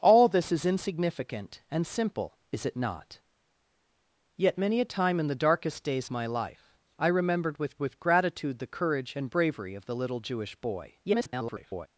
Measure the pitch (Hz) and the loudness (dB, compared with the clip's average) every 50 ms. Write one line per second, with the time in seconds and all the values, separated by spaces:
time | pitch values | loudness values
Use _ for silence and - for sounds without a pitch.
0 | - 196 214 233 247 220 165 180 170 - 175 151 160 180 190 185 - 202 175 156 | 8 8 8 8 8 6 4 2 2 2 -2 0 2 2 0 0 -2 -4 -4 -2
1 | 175 170 - - 170 - - 107 101 - - - _ _ 147 160 170 - - - | -2 -2 -2 -4 -8 -6 -8 -10 -10 -12 -16 -20 _ _ -2 -2 -2 -2 -2 -2
2 | 226 208 - 113 95 78 _ _ _ _ - 113 - 127 - 123 123 110 90 80 | -2 -2 -2 -4 -6 -6 _ _ _ _ -8 -4 -4 -4 -4 -2 -4 -4 -4 -6
3 | - _ - - _ _ _ _ _ _ _ _ _ _ _ _ _ _ _ _ | -12 _ -20 -20 _ _ _ _ _ _ _ _ _ _ _ _ _ _ _ _
4 | _ _ _ _ _ _ _ - 180 185 - 180 196 202 220 240 247 240 - 196 | _ _ _ _ _ _ _ 2 2 2 4 2 0 0 2 0 0 -2 0 0
5 | 185 180 175 170 156 147 143 120 151 151 165 165 - 160 - - _ 151 135 131 | 2 2 2 2 0 -2 -2 2 4 4 4 2 0 -6 -6 -4 _ -2 -2 -2
6 | 123 - 131 120 117 117 117 117 110 87 - _ _ _ _ _ _ _ _ - | -4 -4 -6 -4 -4 -2 -2 -4 -4 -6 -8 _ _ _ _ _ _ _ _ -2
7 | 151 170 175 180 180 180 175 175 165 165 147 - 151 139 - - 143 131 - _ | 0 2 2 2 2 2 0 0 0 -4 -2 -2 -4 -6 -2 -4 -4 -4 -4 _
8 | - 170 170 180 180 175 - - - 143 131 113 131 - - - 180 165 151 135 | 2 4 4 6 4 2 -2 -4 -6 -6 -4 -6 -8 -10 -4 -2 0 0 0 -2
9 | 127 - - 143 139 120 - 175 170 160 143 - 101 92 95 98 - - 120 123 | -4 -6 -6 -6 -6 -2 0 2 2 2 0 -4 -10 -10 -10 -10 -8 -6 -4 -4
10 | 127 123 127 120 113 - 127 113 104 - - _ - 120 101 87 73 58 _ _ | -2 -4 -4 -6 -4 -4 -4 -4 -4 -6 -8 _ -6 -4 -4 -4 -8 -12 _ _
11 | _ 185 214 233 240 - - 127 113 117 110 98 - _ 98 87 82 _ _ | _ 0 0 0 0 -4 -6 -6 -6 -6 -8 -10 -10 _ -10 -10 -10 _ _